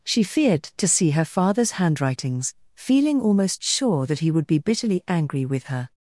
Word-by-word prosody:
She 230 Hz, -, +2 dB
feared 220 Hz, -, +1 dB
to 200 Hz, -, 0 dB
see 170 Hz, -2 st, +4 dB
her 160 Hz, +2 st, +1 dB
father's 200 Hz, +8 st, +1 dB
handwritings, 135 Hz, -7 st, -2 dB, 0.2 s
feeling 275 Hz, +1 st, +2 dB
almost 200 Hz, -4 st, +1 dB
sure 220 Hz, -, +1 dB
that 150 Hz, +1 st, -3 dB
he 160 Hz, 0 st, 0 dB
would 160 Hz, -2 st, 0 dB
be 160 Hz, -2 st, +2 dB
bitterly 205 Hz, +2 st, -1 dB
angry 150 Hz, -6 st, -2 dB
with 135 Hz, -1 st, -4 dB
her. 125 Hz, -3 st, -7 dB
165 Hz, 175 wpm, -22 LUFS, 140-215 Hz, 0.2 s, see